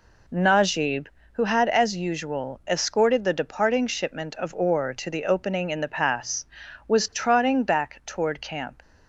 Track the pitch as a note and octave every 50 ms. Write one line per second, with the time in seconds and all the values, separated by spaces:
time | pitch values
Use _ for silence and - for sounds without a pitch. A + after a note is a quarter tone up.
0 | _ _ _ _ _ _ D#3+ F3 F#3 F#3+ G3 G3+ G3+ F#3 - E3 D3+ C#3+ C#3 C#3
1 | C#3+ - _ _ - - _ - A#3 G3+ A3+ A3+ A#3+ - - A3 A#3+ G#3+ G3+ F3+
2 | F3+ F3 E3 D3+ D#3+ D3 D3 C#3 B2+ C3 C3 - _ - F3+ E3 - - - G#3+
3 | A3 A#3 B3 B3 G3+ F#3+ E3 D#3 D3+ - - - G#3 A3 A#3 B3+ B3 A#3 - -
4 | F#3 - - D#3 D#3+ D#3 - - F3+ E3 E3+ F3+ F3+ F3+ E3+ D3+ C3+ B2+ B2+ -
5 | - F3+ D#3+ D#3+ D3+ - F#3 F#3 - G3+ F#3+ F#3 F3+ F3 D3+ D#3 D3+ D3 - -
6 | D#3 C#3 B2 A#2+ A#2 - - - - _ - - - - - - - - A3 A3
7 | G#3+ - _ - - A#3 A#3 A#3+ A#3+ C4 C4+ C4+ A#3 F#3 E3 D3+ D3 - - -
8 | _ - - - E3 D#3 D3+ D3 - - D#3+ D3 C3 A#2+ - - _ _ _ _
9 | _